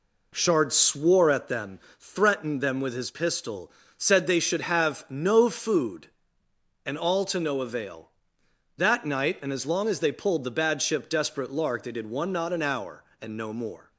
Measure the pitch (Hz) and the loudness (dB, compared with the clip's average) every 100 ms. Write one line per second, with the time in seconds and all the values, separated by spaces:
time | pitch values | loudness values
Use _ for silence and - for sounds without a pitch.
0 | _ _ _ - - 156 151 - - 139 | _ _ _ -2 2 4 4 4 4 4
1 | 160 185 160 135 - 120 104 95 - _ | 4 6 6 2 -2 -6 -6 -14 -20 _
2 | - - 208 202 151 143 135 131 135 123 | -12 2 2 2 -2 -2 -2 -2 -4 -4
3 | 117 - 170 - - 101 85 _ _ _ | -8 -2 -2 -2 -6 -10 -12 _ _ _
4 | - 190 165 175 - 165 139 170 160 135 | 4 4 4 0 2 -2 0 2 2 -2
5 | - 135 175 226 240 - 220 190 117 85 | -10 -4 4 6 6 2 0 2 0 -6
6 | - _ _ _ _ _ _ _ 143 147 | -20 _ _ _ _ _ _ _ -8 -2
7 | 170 190 185 185 156 139 123 117 101 82 | 0 0 0 -2 -2 -2 -2 -4 -6 -12
8 | - _ _ _ _ _ _ - 190 233 | -20 _ _ _ _ _ _ -2 0 0
9 | 151 135 143 190 139 135 127 180 220 160 | 0 0 0 -2 -6 -4 -2 0 0 0
10 | 160 - 202 160 123 120 160 147 - 147 | -2 0 0 0 -2 -2 0 0 0 -2
11 | - 160 143 - 127 139 151 117 120 117 | -2 -2 -2 -4 -6 -2 -2 -2 -4 -8
12 | 107 123 180 180 170 175 147 127 92 73 | -6 -4 -2 -2 -2 -2 -2 -2 -6 -14
13 | _ _ 110 110 110 113 113 82 - | _ _ -10 -6 -6 -4 -6 -8 -18